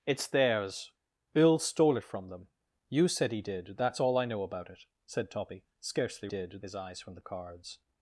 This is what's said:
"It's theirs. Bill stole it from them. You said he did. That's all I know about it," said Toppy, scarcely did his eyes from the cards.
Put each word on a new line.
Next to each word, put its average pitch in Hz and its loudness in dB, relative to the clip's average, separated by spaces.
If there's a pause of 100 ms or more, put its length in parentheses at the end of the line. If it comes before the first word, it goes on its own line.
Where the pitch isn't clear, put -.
"It's 139 0
theirs. 113 0 (420)
Bill 160 8
stole 151 4
it 107 -4
from 95 -10
them. 90 -14 (420)
You 156 4
said 131 0
he 110 -2
did. 95 -6
That's 123 0
all 127 4
I 127 2
know 110 -2
about 90 -8
it," - -20 (200)
said - -4
Toppy, - -6 (160)
scarcely - -4
did 98 -6
his 98 -12
eyes 92 -10
from 95 -14
the - -18
cards. 87 -12 (220)